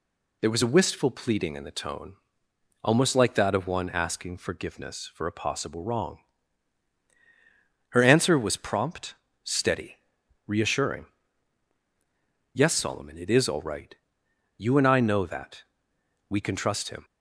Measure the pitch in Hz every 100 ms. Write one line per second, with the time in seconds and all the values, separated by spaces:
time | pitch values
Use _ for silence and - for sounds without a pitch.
0 | _ _ _ _ 113 113 120 156 185 -
1 | 139 - - 104 90 71 71 - 73 73
2 | 80 - _ _ _ _ _ _ 107 113
3 | 131 131 123 - 98 95 92 92 90 87
4 | 82 - 90 90 - 85 85 - 67 -
5 | - _ 82 - 78 69 78 82 95 117
6 | 78 80 _ _ _ _ _ _ _ _
7 | _ _ _ _ _ _ _ _ _ 123
8 | 123 156 - 151 101 - - 101 131 -
9 | - - _ _ - - - 80 - -
10 | _ _ _ _ - 104 107 - 135 71
11 | - _ _ _ _ _ _ _ _ _
12 | _ _ _ _ _ - 151 - - 69
13 | 71 78 90 123 - 76 80 73 - -
14 | _ _ _ _ _ _ 104 143 135 131
15 | 113 104 87 69 - - _ _ _ _
16 | _ _ _ 101 - 95 110 101 - 76
17 | - _